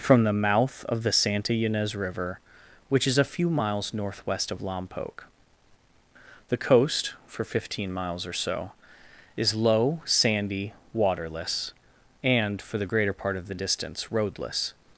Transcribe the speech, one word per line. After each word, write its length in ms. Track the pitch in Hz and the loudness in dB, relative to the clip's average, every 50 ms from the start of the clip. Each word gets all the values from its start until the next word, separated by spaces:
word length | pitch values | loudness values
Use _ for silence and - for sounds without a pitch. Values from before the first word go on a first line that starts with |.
From 220 | - - 135 120 113 | 8 8 8 8 8
the 100 | 107 104 | 4 4
mouth 500 | 104 104 104 104 110 127 139 - - - - | 4 4 4 4 4 4 2 -2 -8 -6 -4
of 140 | 117 113 113 | -4 0 0
the 80 | 110 | 2
Santa 420 | - - - 107 104 104 101 - 120 | 2 2 2 2 0 0 0 0 0
Ynez 420 | 113 113 110 110 107 107 101 104 | 2 2 0 0 0 -2 -2 -2
River, 440 | 101 98 92 85 90 90 90 92 - _ _ - - - - - - _ _ | -4 -6 -4 -4 -4 -4 -4 -6 -8 _ _ -20 -20 -20 -20 -20 -20 _ _
which 160 | 135 131 - | 2 2 2
is 140 | 135 123 139 | 4 4 4
a 40 | 139 | 2
few 280 | - - - 175 170 | 2 0 -2 0 0
miles 400 | 165 135 110 104 104 104 101 - - | 2 0 0 0 0 -2 -4 -4 -4
northwest 560 | 107 101 98 95 - - - 95 92 - - | -4 -4 -4 -6 -8 -4 -4 -4 -2 -4 -6
of 100 | 98 - | -6 -6
Lompoc, 680 | 92 95 92 92 92 90 - - - - _ - - - _ _ _ _ _ _ _ _ - _ _ _ _ _ _ _ _ - - - - - - _ | -6 -6 -4 -6 -6 -8 -8 -8 -8 -8 _ -14 -20 -20 _ _ _ _ _ _ _ _ -20 _ _ _ _ _ _ _ _ -20 -20 -20 -20 -20 -4 _
the 80 | 123 | -4
coast 540 | - - - 139 117 131 156 - - - - - - - - | -4 4 6 6 6 6 4 0 -4 -4 -6 -10 -12 -20 -14
for 160 | - - 110 | -8 -8 -8
fifteen 480 | - - 113 - - - - 101 95 92 | -4 -4 -4 -4 -4 -8 -6 -6 -4 -4
miles 320 | 92 92 87 87 90 90 | -4 -4 -4 -4 -6 -6
or 80 | 87 90 | -8 -6
so 380 | - - - 90 82 87 92 - _ - - - - - - - - - _ _ | -4 -4 -4 -4 -4 -6 -10 -14 _ -20 -20 -20 -20 -20 -20 -20 -20 -20 _ _
is 200 | - 120 - 107 | -2 -2 0 0
low, 440 | 110 113 113 110 110 117 139 165 160 - | 2 4 4 4 4 4 2 0 -4 -4
sandy, 680 | - - - - 117 107 104 104 98 98 95 98 104 - - _ - | -2 0 2 2 2 2 2 0 -2 -2 -4 -4 -6 -10 -16 _ -8
waterless, 800 | - 113 104 95 90 90 82 80 78 82 85 - - - - - - _ _ _ _ _ _ _ _ _ | 0 2 2 2 2 0 -6 -8 -8 -8 -6 -6 -6 -6 -6 -10 -12 _ _ _ _ _ _ _ _ _
and, 380 | - 127 127 120 107 104 101 98 | 0 2 2 2 2 0 -2 -6
for 180 | - - - 107 | -8 -6 -4 -4
the 60 | 101 | -2
greater 280 | 90 110 110 107 101 | 0 0 0 2 0
part 220 | 95 - - 98 98 | -2 -2 -4 -4 -4
of 140 | 95 90 101 | -4 -6 -8
the 60 | 95 | -6
distance, 520 | 90 95 92 - - - 80 80 - - - | -6 -4 -4 -4 -4 -4 -10 -8 -10 -8 -2
roadless. 640 | 113 110 107 98 - - 64 60 - - - - - _ _ _ - | -2 0 0 -2 -4 -6 -8 -6 -4 -4 -6 -6 -8 _ _ _ -20